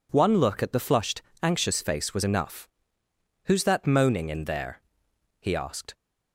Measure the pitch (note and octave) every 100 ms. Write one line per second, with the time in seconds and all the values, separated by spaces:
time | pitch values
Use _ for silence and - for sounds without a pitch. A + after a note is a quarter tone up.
0 | _ C#3 F3+ G#3+ A#2+ - A2 B2 - C3
1 | - - _ _ E3 F3 - - - D2+
2 | - G2+ G2 G2+ - - - _ _ _
3 | _ _ _ _ - F#3+ G3 F#3+ - C#3
4 | C3+ G2+ D#2+ D#2 D#2 D2+ C2 - _ _
5 | _ _ _ _ G#2 E2 C#2 - - -
6 | _ _ _